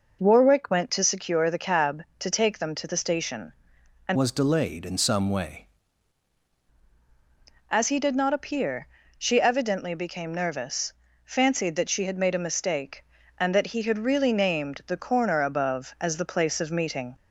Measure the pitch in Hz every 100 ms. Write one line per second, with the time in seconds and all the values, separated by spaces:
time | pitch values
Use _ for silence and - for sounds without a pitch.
0 | _ _ 190 226 262 277 - 180 170 -
1 | 185 190 - 170 165 165 - 170 147 151
2 | - _ 190 196 220 208 156 156 160 175
3 | - 165 - 120 78 - _ - - _
4 | - 185 127 - 139 160 107 80 87 92
5 | - 104 98 98 80 78 - _ _ _
6 | _ _ _ _ _ _ _ _ _ _
7 | _ _ _ _ - _ _ 202 233 285
8 | 285 262 269 285 - 285 175 123 - _
9 | _ _ - 240 240 247 220 190 180 165
10 | 175 180 165 165 180 135 123 - - _
11 | _ _ - - 262 269 180 160 170 -
12 | 190 185 185 180 170 - 185 151 135 -
13 | _ _ - _ 180 190 196 233 220 214
14 | 226 277 269 214 190 160 143 139 - 180
15 | - 247 226 156 143 143 135 131 131 -
16 | 170 156 175 180 160 - 156 170 160 143
17 | 123 127 _